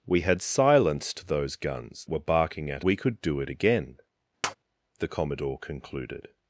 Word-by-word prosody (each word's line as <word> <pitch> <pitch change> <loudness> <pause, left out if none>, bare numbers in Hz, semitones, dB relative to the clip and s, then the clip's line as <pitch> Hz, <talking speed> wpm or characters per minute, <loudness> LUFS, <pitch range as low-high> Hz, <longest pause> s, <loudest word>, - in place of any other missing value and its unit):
We 90 -1 +3
had 90 0 +2
silenced 135 - +4
those 70 -2 -1
guns - - -7
were - - -2
barking 80 -2 +1
at 70 +4 -6
we 95 +2 +3
could 120 0 -2
do 75 -4 -1
it - - -6
again, 65 - +1 1.0
the - - -2
commodore 70 -1 -3
concluded. 65 -1 -10
80 Hz, 150 wpm, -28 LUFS, 70-95 Hz, 1.0 s, silenced